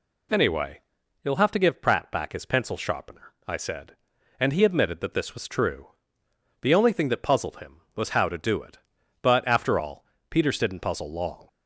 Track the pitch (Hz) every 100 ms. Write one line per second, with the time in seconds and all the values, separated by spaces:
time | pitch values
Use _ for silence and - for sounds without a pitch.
0 | _ _ _ 214 123 78 71 - _ _
1 | _ _ 143 139 208 208 185 - - 95
2 | - 85 78 85 - 131 - 87 - 73
3 | - - - _ - 85 - 76 71 _
4 | _ _ _ _ 135 156 214 175 92 85
5 | 95 95 - - - - 101 69 - _
6 | _ _ _ _ _ _ 131 175 233 196
7 | 147 117 - 135 - - 69 69 _ -
8 | 110 120 90 85 110 92 - - _ _
9 | _ _ 127 123 123 117 - 95 76 71
10 | _ _ _ - 147 - 107 95 95 85
11 | 76 82 87 76 - _